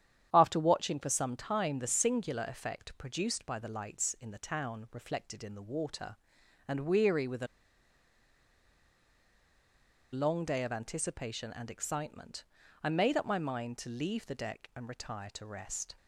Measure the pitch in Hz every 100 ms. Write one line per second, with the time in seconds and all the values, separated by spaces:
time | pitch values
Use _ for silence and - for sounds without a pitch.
0 | _ _ _ 170 160 165 160 - - 147
1 | 147 - 131 123 - 214 175 135 120 -
2 | 233 247 175 120 113 120 120 - - -
3 | 131 156 214 - - 117 113 107 104 -
4 | - - 117 101 - 156 131 110 110 120
5 | - 139 - 107 104 101 101 147 151 -
6 | 104 101 _ _ - _ - 139 143 196
7 | 214 160 131 127 123 _ _ _ _ _
8 | _ _ _ _ _ _ _ _ _ _
9 | _ _ _ _ _ _ _ _ _ _
10 | _ 131 147 170 160 131 123 113 117 160
11 | - - 117 - 110 113 117 110 - 151
12 | 156 - - - - - - - 151 160
13 | 220 294 - 196 147 123 120 120 123 120
14 | 160 220 - 135 113 - - - 120 123
15 | - 107 101 - 107 101 95 - - -